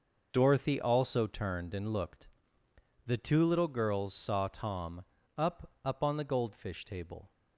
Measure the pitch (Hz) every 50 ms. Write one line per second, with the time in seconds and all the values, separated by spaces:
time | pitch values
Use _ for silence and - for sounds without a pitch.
0 | _ _ _ _ _ _ - 127 127 139 143 131 - 147 143 - - 120 120 127
1 | 131 - - 123 110 104 - - 107 98 90 87 87 87 90 98 101 110 110 101
2 | 85 - - _ - - _ _ _ _ _ _ _ _ _ - _ _ _ _
3 | _ 117 123 113 - - 147 156 165 165 175 165 170 160 131 120 110 107 101 98
4 | 101 98 - - - - 107 98 98 95 - - - 107 98 90 87 85 85 87
5 | 92 _ _ _ _ _ _ - 156 175 - - - - _ _ - 135 135 _
6 | 151 147 147 151 151 135 135 127 120 110 104 - - 101 87 - - - 101 90
7 | 85 85 - - - - _ _ _ _ _